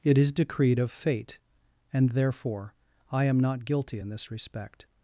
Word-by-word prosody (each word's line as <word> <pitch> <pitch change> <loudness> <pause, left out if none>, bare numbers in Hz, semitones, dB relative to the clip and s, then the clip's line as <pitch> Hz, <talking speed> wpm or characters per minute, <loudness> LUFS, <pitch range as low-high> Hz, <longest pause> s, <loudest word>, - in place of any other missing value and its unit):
It 145 -3 +6
is 140 +1 +6
decreed 140 -5 +2
of 125 -2 0
fate, 125 -5 -3 0.6
and 130 -1 +4
therefore 120 -5 -2 0.4
I 135 +1 +2
am 130 -1 +4
not 130 -2 0
guilty 135 -4 -2
in 100 0 -9
this 110 +2 -8
respect. 110 -2 -10
130 Hz, 165 wpm, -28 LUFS, 115-135 Hz, 0.6 s, It